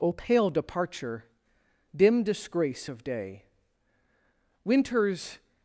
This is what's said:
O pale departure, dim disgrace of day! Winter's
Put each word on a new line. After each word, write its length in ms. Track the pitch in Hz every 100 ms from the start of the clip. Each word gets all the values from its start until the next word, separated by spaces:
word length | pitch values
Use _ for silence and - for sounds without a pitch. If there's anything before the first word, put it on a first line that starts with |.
O 100 | 175
pale 400 | 170 - 240 202
departure, 760 | 147 - 175 180 - 123 113 - _ _ _ _ _ _ 143
dim 260 | 196 240
disgrace 640 | 208 202 - 170 151 120 -
of 160 | 117
day! 440 | 135 120 98 98 _ _ _ _ _ _ _ _ _ _ _ _ 190
Winter's 760 | 269 269 240 202 180 - - _ _